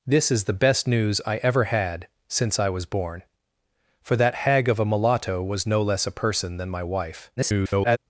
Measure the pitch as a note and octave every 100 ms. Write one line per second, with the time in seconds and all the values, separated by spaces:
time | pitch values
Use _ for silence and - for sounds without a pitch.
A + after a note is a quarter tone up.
0 | - D3+ - A#2+ - G2 C3 C3 - A#2+
1 | G#2+ G#2 - A2 B2+ B2+ G#2+ A2+ F#2 E2+
2 | - _ _ - A2+ - G2 F#2 F2 G2+
3 | F2 F2 _ _ _ _ _ _ _ _
4 | - A#2+ A#2+ - - C#3 B2 A2 G#2+ G#2+
5 | A2+ B2 - F#2 F#2 G2+ A2 G#2+ G#2 G2
6 | - - A2+ G2+ F2+ F2 F#2 F2+ F2 F#2+
7 | E2+ - - - - G#2 F#2+ G2 G2 -